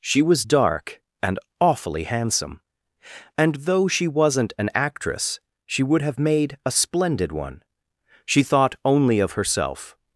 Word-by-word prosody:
"She 140 - +2
was 160 -5 +4
dark 110 - +1 0.2
and - - -2 0.2
awfully 80 +1 +1
handsome, 115 +5 -2 0.8
and 155 -1 +2
though 185 +6 +1
she 175 -1 +1
wasn't 150 -7 +1
an 105 0 -3
actress, 145 0 -2 0.3
she 135 - -1
would 155 +4 +2
have 145 -1 -4
made 150 -2 0
a 130 - -1
splendid 155 - +1
one. 70 -4 -9 0.6
She 140 - +4
thought 135 0 +2
only 135 -5 +4
of 95 -5 0
herself. - - -3
140 Hz, 140 wpm, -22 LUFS, 115-155 Hz, 0.8 s, was